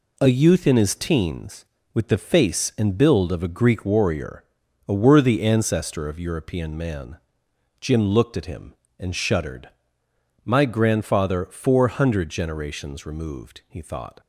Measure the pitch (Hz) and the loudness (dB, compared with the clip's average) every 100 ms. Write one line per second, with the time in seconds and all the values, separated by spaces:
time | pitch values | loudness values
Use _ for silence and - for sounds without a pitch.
0 | _ _ 135 127 160 180 147 123 101 - | _ _ 2 6 6 6 4 4 2 -2
1 | - 151 85 64 52 - _ _ _ 117 | -2 0 0 -6 -14 -20 _ _ _ -6
2 | - 104 - 180 104 - - - 107 95 | -2 -2 2 2 2 -2 -8 -2 -4 2
3 | 151 117 87 90 90 87 117 110 98 104 | 4 4 2 -2 -6 0 2 2 0 0
4 | 95 76 62 - _ _ _ _ - 101 | 0 -2 -8 -14 _ _ _ _ -6 2
5 | 120 151 127 104 107 110 107 82 - - | 6 6 6 2 2 2 0 -4 -4 -8
6 | 76 78 85 82 - 90 80 78 85 73 | -8 -8 -8 -8 -8 -8 -8 -8 -8 -8
7 | 62 80 _ _ _ _ _ _ - 123 | -12 -18 _ _ _ _ _ _ 0 2
8 | 104 104 117 92 80 60 50 _ _ _ | 4 2 0 -6 -10 -14 -16 _ _ _
9 | 90 90 - 98 78 64 - _ _ _ | -8 -6 -2 -2 -2 -14 -20 _ _ _
10 | _ _ _ _ - 123 143 104 113 110 | _ _ _ _ -2 0 0 0 0 0
11 | - 107 95 90 92 - 135 127 123 - | 0 0 0 -4 -6 -6 0 2 2 0
12 | 135 104 80 - 82 78 73 - 78 69 | 0 0 -4 -6 -6 -6 -8 -10 -12 -12
13 | 76 78 80 67 55 - _ 92 - 69 | -12 -10 -10 -10 -14 -20 _ -18 -12 -12
14 | 50 _ | -12 _